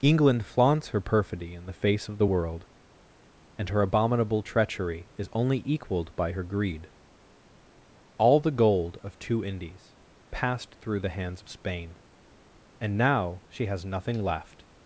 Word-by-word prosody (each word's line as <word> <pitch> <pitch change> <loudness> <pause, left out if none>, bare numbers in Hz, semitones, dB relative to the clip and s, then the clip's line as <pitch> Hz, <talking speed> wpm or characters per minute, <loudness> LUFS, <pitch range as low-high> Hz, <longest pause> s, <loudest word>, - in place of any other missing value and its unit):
England 140 -5 +6
flaunts 140 +8 +4
her 105 - 0
perfidy 90 -4 -1
in 90 +1 -14
the 95 - -11
face 105 +1 +1
of 105 - -8
the 105 - +5
world, 85 -3 0 0.9
and 105 -4 -4
her 105 +1 +2
abominable 110 +2 +3
treachery 95 -5 -1
is 100 - -6
only 125 +3 +1
equaled 90 - -3
by 85 -2 -1
her 95 0 -5
greed. 90 -3 -4 1.3
All 120 +7 +8
the 160 +1 +1
gold 100 -9 +3
of 95 -2 -13
two 115 -3 -1
Indies 95 -3 -10 0.4
passed 125 -1 -3
through 105 -3 -4
the 100 - -2
hands 90 +1 -7
of 105 - -21
Spain, 85 -3 -8 0.8
and 105 -2 -2
now 110 -8 +2
she 125 - -4
has 100 -4 -4
nothing 95 +4 -4
left. 85 -5 -5
100 Hz, 155 wpm, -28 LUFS, 90-115 Hz, 1.3 s, All